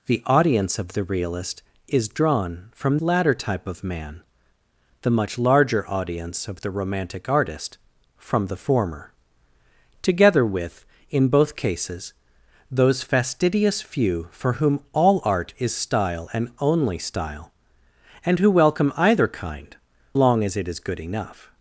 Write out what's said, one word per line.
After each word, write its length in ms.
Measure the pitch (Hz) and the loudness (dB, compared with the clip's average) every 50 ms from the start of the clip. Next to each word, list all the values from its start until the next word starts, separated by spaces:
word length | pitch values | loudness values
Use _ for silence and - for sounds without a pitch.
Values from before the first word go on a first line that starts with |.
| _ | _
The 160 | - 123 - - | 0 -2 -2 2
audience 540 | - 131 151 170 170 127 104 95 95 - - | 2 2 4 4 4 2 2 0 0 -4 -6
of 140 | 95 90 - | -6 -6 -4
the 100 | 104 98 | -6 -4
realist 580 | 87 98 90 87 85 87 87 90 - - - _ _ _ _ _ | -2 -2 -2 -2 -2 -4 -6 -8 -8 -12 -14 _ _ _ _ _
is 220 | - - 131 110 107 | -2 -2 -2 -2 -2
drawn 600 | - - 156 160 143 113 95 87 85 87 90 113 | -2 -2 0 2 2 0 -2 -4 -6 -10 -14 -20
from 260 | _ _ - 135 139 151 | _ _ -2 0 0 2
latter 320 | 160 170 175 180 175 156 123 | 2 0 0 2 2 2 0
type 340 | - - - 98 87 _ | 0 -2 -4 -4 -4 _
of 160 | 98 87 - - | -8 -10 -8 -6
man; 380 | 92 87 82 78 76 76 80 _ _ _ _ _ _ _ _ _ _ _ _ _ _ _ _ | -6 -6 -6 -8 -10 -12 -16 _ _ _ _ _ _ _ _ _ _ _ _ _ _ _ _
the 80 | - 127 | -2 0
much 300 | 120 113 107 98 - 120 | 2 2 0 -2 -4 -2
larger 500 | 120 123 135 147 143 117 117 104 - - | 2 4 4 4 4 4 0 -2 -2 -2
audience 580 | 98 95 92 82 85 85 85 85 85 - - | -4 -4 -4 -4 -6 -6 -8 -8 -8 -10 -10
of 140 | - 95 - | -10 -12 -8
the 80 | - 101 | -8 -6
romantic 580 | 92 101 98 95 98 95 95 87 - 92 - | -4 -4 -4 -4 -4 -6 -6 -8 -10 -12 -6
artist 520 | - 135 151 131 - 78 76 - - - _ _ _ _ _ _ _ _ | -2 -2 0 -2 -2 -6 -12 -14 -16 -16 _ _ _ _ _ _ _ _
from 300 | _ - - - 113 101 | _ -8 -2 -2 -2 0
the 120 | 87 98 | -2 -6
former; 580 | 90 - - 135 123 104 87 78 71 - - _ _ _ _ _ _ _ _ _ _ _ _ _ _ _ _ _ _ - | -8 -2 0 0 0 0 -2 -6 -12 -16 -20 _ _ _ _ _ _ _ _ _ _ _ _ _ _ _ _ _ _ -2
together 420 | - 180 175 202 202 175 151 120 | -2 2 6 6 6 6 6 2
with, 380 | 107 95 92 85 85 - - _ _ _ _ _ _ | 2 0 -4 -6 -6 -10 -16 _ _ _ _ _ _
in 200 | - 139 135 127 | 0 2 2 4
both 260 | 135 143 151 147 - | 4 4 4 2 0
cases, 580 | - - 110 87 - - - 90 87 - - _ _ _ _ _ _ _ _ _ _ _ _ | -4 -4 -2 -2 -4 -6 -10 -10 -12 -12 -18 _ _ _ _ _ _ _ _ _ _ _ _
those 300 | 131 127 127 131 135 131 | 0 4 4 4 4 0
fastidious 800 | - - 143 127 123 - - _ 180 180 180 208 208 208 190 - | -2 0 0 0 0 -2 -2 _ 0 0 2 2 2 0 0 -2
few 460 | - - - 143 117 95 87 85 80 - | -10 -8 -2 0 0 0 0 -2 -6 -12
for 240 | - - - 127 123 | -16 -4 -2 -2 0
whom 280 | 127 151 147 143 139 _ _ - | 2 2 2 2 0 _ _ -2
all 260 | 151 165 190 202 185 - | 2 4 4 4 2 0
Art 300 | 107 98 90 85 - - | 0 0 0 -2 -6 -6
is 160 | - 123 113 - | -4 -4 -4 -4
style 560 | - - _ - 113 98 90 85 82 85 - | -6 -4 _ 0 0 0 0 -2 -6 -8 -6
and 180 | - 113 117 120 - - | -4 -4 -4 -6 -6 -2
only 400 | 143 143 165 170 147 110 87 80 | 0 2 2 2 0 0 -2 -4
style, 520 | - - - 95 80 78 73 76 80 - _ _ _ _ _ _ _ _ _ _ _ _ - - - | -8 -8 -6 -6 -6 -6 -8 -12 -14 -18 _ _ _ _ _ _ _ _ _ _ _ _ -20 -8 -2
and 160 | 175 180 170 | 0 2 4
who 120 | 190 208 | 4 4
welcome 420 | 190 175 156 156 151 - 156 143 - | 6 6 4 4 4 2 0 0 2
either 300 | - 165 202 233 180 123 | 2 2 2 4 4 2
kind, 500 | - - - - 82 76 71 - - - _ _ _ _ _ _ _ | 0 0 -8 -10 -10 -10 -10 -14 -18 -20 _ _ _ _ _ _ _
long 340 | _ 135 135 127 120 113 104 | _ 2 4 4 4 2 0
as 100 | 98 - | 0 -2
it 100 | 104 90 | -4 -4
is 140 | 90 85 - | -4 -8 -6
good 200 | _ - 90 80 | _ -8 -8 -6
enough. 500 | 80 82 98 110 98 - - - - - _ _ | -8 -8 -6 -6 -8 -10 -14 -20 -20 -20 _ _